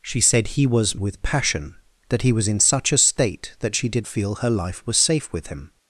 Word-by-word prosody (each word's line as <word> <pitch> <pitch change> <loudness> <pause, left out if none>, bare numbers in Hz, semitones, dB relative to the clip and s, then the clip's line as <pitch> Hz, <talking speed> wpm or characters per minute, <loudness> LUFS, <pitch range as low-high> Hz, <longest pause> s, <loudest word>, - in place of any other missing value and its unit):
She 125 - -6
said 115 -1 +4
he 140 +6 0
was 115 -4 0
with 100 -1 -7
passion; 75 - -3 0.3
that 120 - -2
he 125 -1 +3
was 110 -2 -1
in 105 -2 -3
such 140 +2 +4
a 145 - +2
state - - +2
that 110 -2 -5
she 120 +2 -1
did 115 -2 -5
feel 105 -1 -5
her 120 0 -3
life 90 -5 -5
was 115 -2 0
safe 155 -4 +2
with 85 -3 -9
him. 70 -1 -15
115 Hz, 235 wpm, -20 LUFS, 100-125 Hz, 0.3 s, said